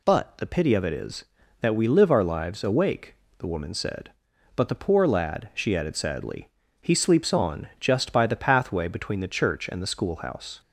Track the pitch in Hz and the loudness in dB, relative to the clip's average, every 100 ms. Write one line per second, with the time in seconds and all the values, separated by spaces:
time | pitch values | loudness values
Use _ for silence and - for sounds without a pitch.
0 | - 180 - - - - 160 104 90 76 | 4 2 0 -10 -4 0 2 2 2 -4
1 | - - - _ _ _ 117 110 113 160 | -8 -12 -18 _ _ _ 0 2 4 6
2 | 196 127 87 82 82 - 104 120 190 - | 6 6 4 0 -4 -4 -2 0 0 -4
3 | - _ _ _ 90 82 73 - - - | -12 _ _ _ -8 -6 -6 -8 -8 -10
4 | - _ _ _ _ - 123 127 - 196 | -14 _ _ _ _ -4 -2 -2 2 4
5 | 180 95 80 - 113 - 117 90 78 - | 4 2 -2 -6 -10 -6 -2 -2 -2 -4
6 | 80 65 53 50 - _ _ _ - 170 | -4 -4 -8 -10 -14 _ _ _ 0 0
7 | - 165 - 175 87 73 107 _ - 131 | 4 2 4 0 0 -4 -12 _ 0 0
8 | - 120 117 120 - 131 - 95 85 101 | 2 2 2 0 2 2 2 -2 -2 -6
9 | - 101 92 - 107 80 - 92 95 - | -6 -4 -4 0 -2 -2 -6 -6 -6 -4
10 | 95 80 62 - - - _ | -4 -4 -8 -10 -14 -18 _